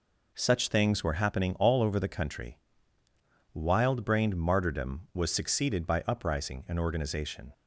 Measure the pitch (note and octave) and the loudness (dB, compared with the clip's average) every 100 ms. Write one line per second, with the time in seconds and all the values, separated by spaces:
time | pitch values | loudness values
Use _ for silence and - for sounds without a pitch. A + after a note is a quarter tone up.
0 | _ _ _ - - B2 - G#2+ G#2 G2+ | _ _ _ -6 0 0 2 2 2 2
1 | D#2+ D#2+ G#2 G2 F#2 - G#2 C3 A2 G2 | 0 0 -2 0 -2 4 4 4 2 0
2 | G2 - D2+ - A#1 - _ _ _ _ | -2 -2 -4 -4 -12 -14 _ _ _ _
3 | _ _ _ _ _ F2+ D#2+ F#2+ B2+ B2+ | _ _ _ _ _ -4 2 4 4 0
4 | G#2+ A2 A2 F2+ E2 F#2+ F2 C#2+ C2 C#2 | 2 2 2 2 2 2 2 -2 -4 -6
5 | - F2+ E2 - - - C#3+ G2 D#2+ E2+ | -8 -2 -2 -2 -2 -2 0 0 0 -2
6 | - A#2+ F2 D#2+ - C2+ - E2+ E2+ D#2+ | 0 -2 -2 -2 -4 -10 -4 -2 0 -2
7 | C#2+ D2+ D2 - B1 - | -4 -4 -6 -10 -16 -20